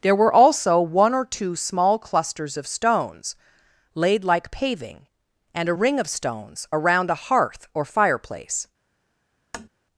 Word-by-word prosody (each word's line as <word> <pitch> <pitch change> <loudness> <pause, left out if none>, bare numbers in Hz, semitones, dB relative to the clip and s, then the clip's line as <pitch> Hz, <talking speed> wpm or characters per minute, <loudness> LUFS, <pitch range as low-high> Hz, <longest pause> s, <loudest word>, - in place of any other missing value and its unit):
There 195 -1 +4
were 220 +2 +4
also 230 - +6
one 190 +7 +3
or 260 0 -1
two 185 -8 -6
small 190 +5 +1
clusters 160 -6 -4
of 145 - -8
stones 230 +8 -2 0.6
laid 190 +5 +1
like 175 -2 0
paving, 265 -3 -7 0.5
and 170 0 -3
a - - +2
ring 245 +10 +1
of 235 - -3
stones 105 -3 -7
around 175 +3 +1
a 170 - -4
hearth 255 -2 0
or 150 -2 -3
fireplace. 210 +7 -2
185 Hz, 140 wpm, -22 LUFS, 170-225 Hz, 0.6 s, also